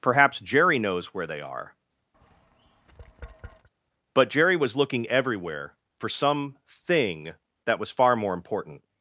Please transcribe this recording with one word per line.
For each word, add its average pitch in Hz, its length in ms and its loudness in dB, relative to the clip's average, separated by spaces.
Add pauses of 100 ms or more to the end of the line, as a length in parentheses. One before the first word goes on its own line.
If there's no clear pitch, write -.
Perhaps 135 400 4
Jerry 143 380 2
knows 90 340 -2
where 87 140 -6
they 78 140 -8
are." 65 340 -12 (2500)
But 127 160 4
Jerry 170 260 4
was 127 200 0
looking 127 320 -2
everywhere 92 680 -2 (240)
for 151 100 -6
some 143 480 -2 (120)
thing 85 680 -2 (300)
that 110 160 0
was 104 100 -6
far 123 260 4
more 101 180 -2
important. 90 500 -8 (160)